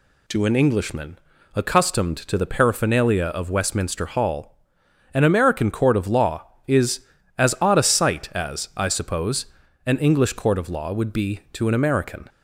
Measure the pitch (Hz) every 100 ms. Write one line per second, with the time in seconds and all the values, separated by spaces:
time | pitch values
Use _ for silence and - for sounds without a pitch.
0 | _ _ _ 107 104 120 147 110 - 80
1 | 76 85 _ _ _ - - 180 175 -
2 | 87 82 - 98 92 - 123 - 110 120
3 | 120 98 85 90 90 95 92 104 92 -
4 | 85 - 107 73 - _ _ _ _ _
5 | _ 135 151 202 262 - 110 - 135 107
6 | 95 120 104 80 - _ - 135 120 -
7 | _ _ _ - 127 - 190 190 - -
8 | 156 90 - 95 76 71 - - 95 -
9 | 87 85 90 131 - _ _ _ - 131
10 | 147 151 123 - 113 92 87 80 78 104
11 | 110 110 98 101 _ - 113 113 151 123
12 | - - - _